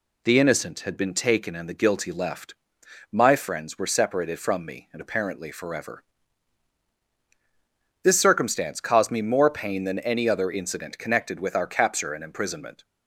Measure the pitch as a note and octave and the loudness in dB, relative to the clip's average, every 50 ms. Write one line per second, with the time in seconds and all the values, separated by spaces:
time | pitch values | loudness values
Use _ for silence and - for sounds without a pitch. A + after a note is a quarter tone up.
0 | _ _ _ _ _ A2+ A#2+ C3 C#3 C#3 A#2 - - F2+ E2 - - G2+ E2+ D#2+ | _ _ _ _ _ 4 6 6 6 6 4 4 0 -6 -10 -8 -8 -8 -4 -4
1 | G2 F#2+ F2+ - - B2 A2+ G#2+ G#2 G2 E2+ E2+ E2+ E2+ F2 - A2+ G#2+ G2+ F#2 | -4 -4 -2 -2 2 2 2 2 0 -6 -10 -10 -10 -10 -2 2 2 2 2 2
2 | - F2+ E2 F2 F2+ E2 C#2+ - - - - _ _ _ _ _ _ - - - | -4 -8 -4 -4 -4 -4 -6 -8 -14 -20 -20 _ _ _ _ _ _ -20 -20 -20
3 | - _ - G#2 A#2+ C3 C#3+ - - - F2 D#2 D#2+ D#2 - - F#2+ F2 - - | -16 _ 2 4 6 6 6 4 0 -6 -8 -8 -8 -12 -8 -6 -4 -2 2 2
4 | A2 - - F#2 E2+ E2 E2 - - - G2+ F2+ E2+ D#2+ C2+ B1 _ _ - D#2+ | 2 2 0 -4 -4 -4 -6 -4 -2 -2 -2 -2 -4 -10 -14 -16 _ _ -16 -16
5 | D#2 - - A2+ G#2+ F#2+ E2 B1+ D#2+ D2+ C#2+ - F2+ E2+ E2 D2+ C#2+ - A#1+ - | -14 -4 -4 -2 -2 -2 -6 -8 -12 -14 -12 -12 -10 -8 -8 -8 -10 -12 -16 -18
6 | _ _ _ _ _ _ _ _ _ _ _ _ _ _ _ _ _ _ _ _ | _ _ _ _ _ _ _ _ _ _ _ _ _ _ _ _ _ _ _ _
7 | _ _ _ _ _ _ _ _ _ _ _ _ _ _ _ _ _ _ _ _ | _ _ _ _ _ _ _ _ _ _ _ _ _ _ _ _ _ _ _ _
8 | _ F#3 F3+ - - G3 F3 - C#3 A2 - - F2 D2+ C2+ - - - A#2+ A2+ | _ 2 4 6 6 4 6 4 2 -2 -2 -4 -4 -4 -6 -10 -2 4 4 4
9 | G#2+ - A#2+ A2+ G#2+ G#2+ B2 C3+ D3 D3+ D3 - - G2+ G2 F#2+ F#2+ F#2+ F#2+ G2 | 4 4 -2 -4 -2 0 4 4 4 4 4 0 -6 -4 -4 -2 -2 -2 -4 -4
10 | - A#2+ A#2 A#2+ A#2 A2+ G#2 F#2 F#2+ F#2 F2 G2 F2+ - - F2 D#2+ D2 - - | -2 -2 -2 0 2 0 2 2 0 -2 -2 -4 -6 -6 -8 -8 -10 -12 -14 -12
11 | - A2+ A#2 A2+ - - F#2+ D2+ F2+ F#2 - G2 F2+ - - - A#2+ - - - | -2 0 0 0 0 -2 -8 -4 -4 -2 -2 -2 -4 -2 2 2 2 2 0 -4
12 | - D2+ D2+ D2+ D#2 D#2+ - - G#2 F2+ E2 D#2 C#2 A1+ - _ _ _ _ _ | -6 -6 -8 -10 -12 -14 -8 -6 -6 -6 -6 -10 -12 -16 -18 _ _ _ _ _
13 | _ | _